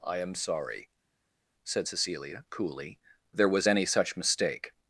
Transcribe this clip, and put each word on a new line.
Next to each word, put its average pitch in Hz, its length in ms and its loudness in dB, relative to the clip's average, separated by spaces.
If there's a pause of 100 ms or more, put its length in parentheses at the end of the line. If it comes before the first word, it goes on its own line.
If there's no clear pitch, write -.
"I 90 140 -4
am 90 160 -4
sorry," 73 560 -6 (760)
said - 240 -2
Cecilia, 87 640 -6
coolly, 73 480 -6 (340)
"there 101 160 6
was 95 180 6
any 101 220 6
such - 300 2
mistake." - 560 -2 (160)